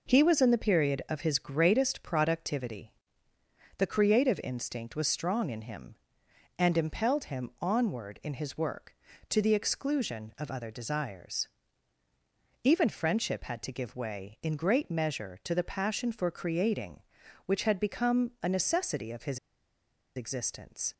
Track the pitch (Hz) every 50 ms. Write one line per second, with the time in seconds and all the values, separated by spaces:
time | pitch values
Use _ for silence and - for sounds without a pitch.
0 | _ - 240 269 302 339 330 - 269 247 240 226 - 220 185 165 151 143 139 131
1 | - - 156 147 - 160 143 - _ - 135 147 165 180 214 254 269 254 - -
2 | - - 175 156 151 160 165 - _ - 147 135 127 117 113 101 110 113 _ _
3 | _ _ _ _ _ _ _ _ _ _ _ _ - - - - 185 - - 214
4 | 208 202 208 240 277 277 196 - - - 127 120 - - - 117 117 117 - 147
5 | 156 - - - - 175 202 240 214 147 117 110 110 117 107 80 65 58 - _
6 | _ _ _ _ _ _ _ _ _ _ _ - 175 175 165 165 156 156 - -
7 | 214 233 277 302 - - 143 127 127 - _ _ 170 180 208 240 247 208 135 120
8 | 107 101 104 - - 151 139 120 151 139 - - 160 139 - - _ - _ _
9 | _ - - - - _ - 214 196 220 214 208 - - - - - 277 294 294
10 | 240 - 120 110 107 110 - - 151 127 131 127 117 110 113 123 117 - 151 151
11 | 147 113 98 90 - - - - - - _ _ _ _ _ _ _ _ _ _
12 | _ _ _ _ _ _ _ _ _ _ _ _ - 247 320 - 311 202 - -
13 | - 160 180 226 - - 127 101 - - 123 113 - - 127 - 127 107 - 127
14 | 120 110 104 98 95 98 104 _ - 160 156 143 160 180 226 294 - - 170 165
15 | 160 156 139 - 107 95 90 - _ - 170 175 175 - - 196 190 214 214 -
16 | - 240 220 - 180 175 - - - 175 165 170 190 226 208 131 104 87 73 -
17 | _ _ _ _ - - - - _ - 196 - - 220 208 180 208 202 - -
18 | 240 240 247 247 247 233 _ _ - 180 190 185 - - - 359 381 - - 135
19 | 113 110 117 117 - 143 135 120 _ _ _ _ _ _ _ _ _ _ _ _
20 | _ _ _ 131 117 - 139 123 113 - - - 90 - - - - - -